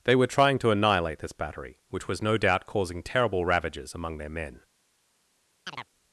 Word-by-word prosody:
They 120 - +5
were 130 -1 +5
trying 140 +1 +5
to 115 - +3
annihilate 100 -7 +2
this - - -11
battery, - - -10
which - - -8
was - - -5
no 110 +1 +2
doubt 95 -3 +2
causing 90 -4 -4
terrible 110 -8 0
ravages 90 0 -1
among 80 -2 -9
their 75 0 -11
men. 80 -6 -10
95 Hz, 165 wpm, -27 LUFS, 85-115 Hz, -, They